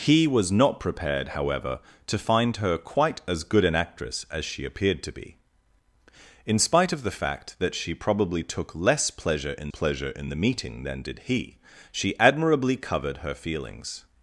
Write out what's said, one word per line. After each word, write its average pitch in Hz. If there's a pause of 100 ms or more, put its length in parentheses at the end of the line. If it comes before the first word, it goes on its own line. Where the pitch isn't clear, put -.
He 160
was 113
not 117
prepared, 71
however, 69 (280)
to 107
find 113
her 95
quite -
as 87
good 104
an 82
actress -
as 80
she -
appeared 90
to -
be. - (1120)
In 110
spite 175
of 151
the 101
fact -
that 90
she -
probably 92
took -
less 113
pleasure 73
in 71
pleasure 71
in 69
the 71
meeting 76
than 69
did 65
he, - (340)
she -
admirably 139
covered 69
her 71
feelings. 62 (200)